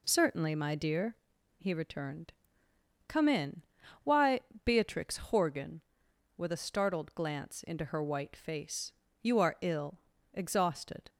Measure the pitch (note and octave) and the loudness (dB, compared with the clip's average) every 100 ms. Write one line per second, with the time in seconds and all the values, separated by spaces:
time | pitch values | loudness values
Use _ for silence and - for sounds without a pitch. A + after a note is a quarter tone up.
0 | - - E4 - D#3+ D3+ D3 D3+ D#3 D#3+ | 2 4 4 2 -2 0 -2 -2 -2 -2
1 | A3 - _ _ _ _ G3 E3 D#3+ - | -2 -8 _ _ _ _ -4 -4 -4 -6
2 | C#3 D3+ E3 _ _ _ _ _ _ _ | -8 -8 -14 _ _ _ _ _ _ _
3 | - D#4 D4+ A#3+ C#3 D#3+ _ _ - - | -4 2 4 4 0 -8 _ _ -20 -8
4 | - D4 C#4 B3+ _ - - A#3 G3+ - | 2 6 6 2 _ -4 2 4 2 -4
5 | - - - A3 D#3+ C#3+ D3+ E3 _ _ | -6 -10 0 2 2 0 -8 -12 _ _
6 | _ _ _ - F3 E3+ - G3+ G3 F3 | _ _ _ -6 -4 -4 -2 0 2 0
7 | D3+ - D#3+ C#3+ - - - E3 D#3 D#3+ | -6 -4 -2 -2 -6 -12 -8 -6 -4 -2
8 | D3 C#3+ D3 - - D#3 - - - _ | -2 -2 -4 -10 -8 -8 -6 -8 -8 _
9 | _ _ A3+ A#3 E3+ - F3+ D#3 D3 F#3 | _ _ 2 4 4 2 -2 -2 -4 -10
10 | _ _ _ - F3 G#3 F3 - - - | _ _ _ -8 -2 2 2 0 -12 -14
11 | - | -14